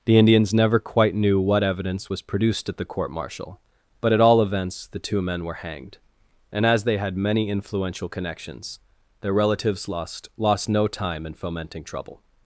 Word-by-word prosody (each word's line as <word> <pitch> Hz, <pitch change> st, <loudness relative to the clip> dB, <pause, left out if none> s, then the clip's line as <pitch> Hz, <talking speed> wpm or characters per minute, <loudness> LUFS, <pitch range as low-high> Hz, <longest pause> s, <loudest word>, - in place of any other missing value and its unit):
The 115 Hz, -1 st, +6 dB
Indians 110 Hz, -1 st, +7 dB
never 110 Hz, +1 st, +5 dB
quite 110 Hz, 0 st, +2 dB
knew 100 Hz, -2 st, +3 dB
what 100 Hz, +2 st, +3 dB
evidence 95 Hz, 0 st, -3 dB
was 95 Hz, 0 st, -5 dB
produced 110 Hz, +1 st, -1 dB
at -, -, -5 dB
the -, -, -5 dB
court -, -, -5 dB
martial, -, -, -9 dB, 0.4 s
but 115 Hz, -1 st, +3 dB
at 110 Hz, -, +4 dB
all 115 Hz, 0 st, +8 dB
events 95 Hz, -3 st, -3 dB
the -, -, -10 dB
two 100 Hz, -, -2 dB
men 90 Hz, -2 st, -4 dB
were 85 Hz, +1 st, -9 dB
hanged, 75 Hz, -6 st, -12 dB, 0.6 s
and 105 Hz, +2 st, 0 dB
as 115 Hz, -1 st, +4 dB
they 110 Hz, -4 st, +1 dB
had 100 Hz, -2 st, -4 dB
many 105 Hz, +2 st, 0 dB
influential 100 Hz, -2 st, -4 dB
connections, 85 Hz, -2 st, -9 dB, 0.4 s
their 100 Hz, -, -2 dB
relatives 105 Hz, 0 st, 0 dB
lost 85 Hz, -1 st, -8 dB
lost 105 Hz, -1 st, +1 dB
no 105 Hz, 0 st, +3 dB
time 85 Hz, -6 st, -6 dB
in 80 Hz, -, -9 dB
fomenting 85 Hz, -2 st, -9 dB
trouble. -, -, -11 dB
100 Hz, 185 wpm, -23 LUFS, 90-110 Hz, 0.6 s, all